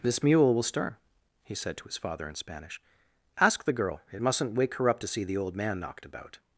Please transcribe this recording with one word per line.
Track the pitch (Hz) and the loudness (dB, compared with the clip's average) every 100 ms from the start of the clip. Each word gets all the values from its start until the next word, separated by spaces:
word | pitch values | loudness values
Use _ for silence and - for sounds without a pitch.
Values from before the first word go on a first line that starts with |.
"This | 120 120 | 0 2
mule | 147 160 135 | 4 8 6
will | 117 | 6
stir," | 117 - - - _ _ _ _ | 2 -2 -4 -8 _ _ _ _
he | _ | _
said | 101 92 - | -8 -6 -8
to | |
his | - - | -12 -8
father | - 78 76 | -6 -6 -8
in | |
Spanish; | 76 - 78 80 - _ _ _ _ _ - | -10 -10 -12 -12 -16 _ _ _ _ _ 2
"ask | 196 - | 2 4
the | - | -2
girl, | 120 95 78 _ | 0 -2 -4 _
it | 98 | -2
mustn't | 120 127 131 | 0 0 0
wake | 117 127 | 2 0
her | - 123 | 2 2
up | 117 | 2
to | 101 | -2
see | - | -4
the | 92 98 | -2 -2
old | 92 | -2
man | 92 107 95 | -2 -2 -4
knocked | 78 - | -6 -12
about." | 69 - - - _ | -14 -14 -16 -20 _